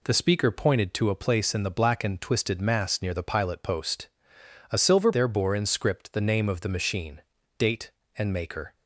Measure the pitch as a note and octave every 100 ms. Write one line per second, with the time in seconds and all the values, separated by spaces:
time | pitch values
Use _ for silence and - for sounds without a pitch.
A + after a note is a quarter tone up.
0 | - A#2+ - F3 B2+ - D3+ C3 G2 -
1 | A2 G2 - A2+ - A2 G2 F2+ A#2 A#2+
2 | G#2+ F#2 - A#2 - F#2 G#2 A2+ F#2+ -
3 | F#2 F2 - G#2+ F#2 E2+ - E2+ - -
4 | - _ _ - - - - A#2 - F#3+
5 | A3 B2 B2 G#2 F#2+ G2+ G#2 - G#2+ F#2
6 | - G#2+ G#2 A2 G#2 F2+ F#2+ F#2 - G2
7 | D#2+ D2 _ _ _ _ A2+ A2+ - _
8 | _ - G#2 F2+ E2+ D#2+ D2+ _